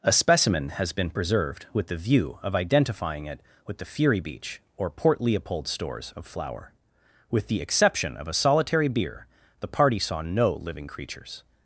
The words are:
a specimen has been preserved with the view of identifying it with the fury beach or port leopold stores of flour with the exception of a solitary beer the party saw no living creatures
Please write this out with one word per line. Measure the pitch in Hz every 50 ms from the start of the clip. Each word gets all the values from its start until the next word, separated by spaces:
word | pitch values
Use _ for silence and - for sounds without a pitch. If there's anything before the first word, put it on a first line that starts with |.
| -
a | -
specimen | - - - - 170 170 - 120 90 80 69 73
has | - - 98 87 -
been | - 92 85
preserved | - 107 87 82 113 104 80 71 69 - - - -
with | 110 90
the | - 87
view | 82 85 110 143 123 82 69 - -
of | - 98 92
identifying | 92 90 82 - 143 139 - 107 - - 80 76 76 76
it | 73 71 - _ _ _ _ _
with | - 104
the | - -
fury | - - - 151 147 117 95
beach | 78 78 67 - - - - - _ _ _
or | - 98 82
port | - - - 160 151 -
leopold | 120 120 110 95 - - 92 80 71
stores | - - - - 71 60 57 - - -
of | - 82
flour | - - 90 76 67 58 52 - - _ _ _ _ _ _ _ _ _ _ _ _
with | - 110 - -
the | 110 90
exception | 73 - - - 208 202 - - - 78 58
of | 52 76
a | 80 85
solitary | - - 139 143 160 156 - - 160 151
beer | 139 113 117 92 73 55 - - _ _ _ _ _ _ _
the | -
party | - - - 147 139 120 98
saw | - - 87 80 80
no | 82 90 110 120 101 78
living | 69 76 82 78 73 73
creatures | 69 - - 71 - - - - - - - _ _ _ _ _